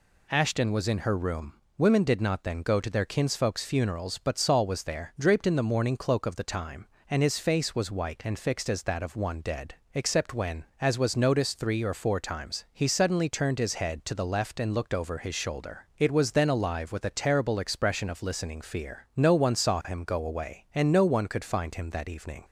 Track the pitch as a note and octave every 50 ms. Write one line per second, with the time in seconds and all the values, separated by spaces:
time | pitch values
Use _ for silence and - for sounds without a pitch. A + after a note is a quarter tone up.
0 | _ _ _ _ _ - C3+ D3 D#3 - - - B2 G#2+ G#2 G#2+ F2+ A2+ A2 G2
1 | - A#2 G#2 F2+ F2 F2+ E2+ D#2 D2+ D2 - _ _ _ _ - D3 G#3 A3+ G#3+
2 | F3+ D3 B2 F#2 A2 G#2 F#2+ - - - E2 E2 E2 - G#2+ G#2 F#2+ G#2+ - G#2+
3 | F#2+ _ - C#3+ C#3+ C#3 - - B2+ A2+ G2 - - - - C3+ A#2+ G#2 F2 E2+
4 | F2+ F#2+ - - _ C3 B2 - - - C#3+ B2 G#2+ F#2+ F#2+ - - - D#2 D#2
5 | F#2+ - _ - C3+ F3+ G3+ G#3+ - F#3 E3+ C#3+ A#2 A2 A#2 A2+ A2+ B2 C3 -
6 | - - B2+ G#2+ - G#2+ F2 - G2 - - G2 E2 D#2+ C#2 - - _ _ _
7 | _ _ D3 C#3 C#3+ D3 - - - E3+ D#3+ E3 D3 - - B2 G#2 F2 G#2 F#2+
8 | E2+ D#2+ D2+ - - A2 G#2 - - C#3+ B2+ - - - G#2 F2+ - - F2 E2+
9 | F2+ F2 - G#2+ G2+ F2 E2+ D#2+ D#2+ F2+ D#2+ C2+ - - - _ _ _ _ C#3+
10 | - - - E3 - - - A#2 G2 F2 E2 D#2+ - _ _ _ C3+ C#3 A#2+ B2
11 | C3 A#2 - B2 A#2+ C3 C#3 C#3+ C3 - - - - A2+ A2 A2+ A2+ G2+ - -
12 | - A#2 G2+ F#2 - - F#2 D#2 C#2+ - - - - _ _ - D3 C3+ - -
13 | F#3 F3+ F3+ F3 E3 D3+ - - C#3+ C#3 C3 A#2 A#2+ G#2 - - F#2+ E2 D#2+ D2+
14 | - - A2 F#2+ F#2 F2+ F#2+ G2+ G#2+ - - - A#2+ A2 G#2 A#2 A2+ _ - F#2
15 | E2 D#2+ E2+ D#2+ - F#2+ E2 - - F#2 D2+ C2+ - - - - - _ _ _
16 | D3+ D3 C#3 D#3 C#3+ A2 - D3 D3+ D3+ C3+ A#2 G2+ F2 E2+ E2 E2 E2+ G#2 G2
17 | - G2 - - - C#3+ C#3+ C#3+ A#2+ A#2+ A2 G2+ F#2 - - - A2+ G#2 F#2+ -
18 | - F2+ F2 - - F#2+ F2+ - - E2 D#2 D#2 - - - E2 D2+ C2+ - -
19 | - _ _ C3 C3+ D#3+ F3 D#3+ C#3 B2+ A#2 - - A#2+ F#2+ E2+ - - F#2 F2
20 | F2 - F#2 E2+ D#2+ D#2+ D#2+ E2 D#2 - - - _ _ _ D3 D3 D3 D#3+ F#3+
21 | G3 F3+ C3+ A2+ G#2 F#2+ - A2 - - - F#2+ E2+ D#2+ - - F2 E2 D#2+ E2
22 | D2+ F#2 E2 D#2 - D#2+ D2 - - _